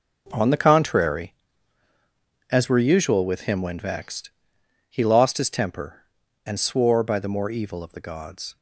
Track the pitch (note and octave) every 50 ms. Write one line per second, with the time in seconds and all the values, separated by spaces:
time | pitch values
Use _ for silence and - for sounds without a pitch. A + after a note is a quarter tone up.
0 | _ _ _ _ _ - - A2 A2 B2 D3 - - D3+ D3+ D#3+ D3+ - - G#2
1 | E2+ D#2+ D2 D#2+ E2+ - _ _ _ _ _ _ _ _ _ _ _ _ _ _
2 | _ _ _ _ _ _ _ _ _ _ - B2+ B2 - C3 A#2+ A#2+ C3 F3 G3
3 | D#3+ - A2+ F#2+ F#2 F#2 F#2 - - - G#2 F#2 F#2 F2 F2 E2+ - F#2+ F#2 E2+
4 | E2+ - - - - - _ _ _ _ _ _ _ _ _ _ _ _ _ -
5 | A#2 G#2+ A2 A#2 B2+ B2+ - - C3+ - - - A2 F2+ - - D2 D2 - _
6 | _ _ _ _ _ _ _ _ _ G#2+ G#2 F#2+ - - - C3+ B2 A#2+ A#2 A#2
7 | A2+ A2+ G#2+ G2+ G2 G2+ G2+ G2+ G2+ G#2 A2+ A#2 G#2+ G2 F2+ F2 E2+ E2 - D#2+
8 | D#2 F2 E2 D#2+ D#2 D#2 F2 - - - - _